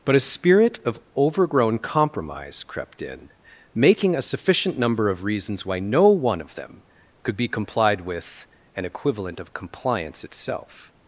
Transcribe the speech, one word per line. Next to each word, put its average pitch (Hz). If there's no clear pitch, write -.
But 139
a 139
spirit 208
of 117
overgrown 139
compromise 76
crept -
in, 67
making 175
a 135
sufficient -
number 113
of 92
reasons 101
why 92
no 127
one 127
of -
them -
could 110
be 120
complied 104
with 87
an 95
equivalent 95
of 120
compliance 95
itself. -